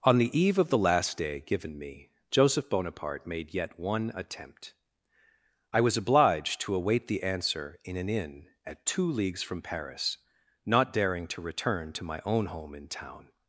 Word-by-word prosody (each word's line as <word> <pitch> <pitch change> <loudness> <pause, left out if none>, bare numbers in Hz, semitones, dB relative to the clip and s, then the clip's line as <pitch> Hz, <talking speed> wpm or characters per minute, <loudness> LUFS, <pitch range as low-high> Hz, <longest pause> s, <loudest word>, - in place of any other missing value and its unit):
"On 130 -1 +8
the 120 +2 +3
eve 195 +4 +4
of 185 -4 +4
the - - +4
last 90 -2 +3
day 70 -2 -4
given 75 -2 -4
me, 70 -1 -13 0.2
Joseph 140 +1 +5
Bonaparte 85 -4 -4
made 80 -2 -7
yet - - -4
one 110 +6 -2
attempt.... - - -11 1.0
"I 110 - +6
was 120 -1 +4
obliged 115 - +5
to 100 - -2
await 105 +6 +1
the 105 -3 -2
answer 90 -4 -2
in 90 0 -8
an 90 +2 -4
inn 80 -10 -4 0.2
at - - -13
two 180 -2 +2
leagues 100 - -2
from 90 - -5
Paris, - - -4 0.5
not 120 +4 +4
daring 90 -5 0
to 90 - -6
return 85 -1 -3
to 85 - -7
my 80 -1 -7
own 110 +1 +1
home 80 -4 -10
in 70 0 -15
town. - - -11
95 Hz, 180 wpm, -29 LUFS, 80-115 Hz, 1.0 s, On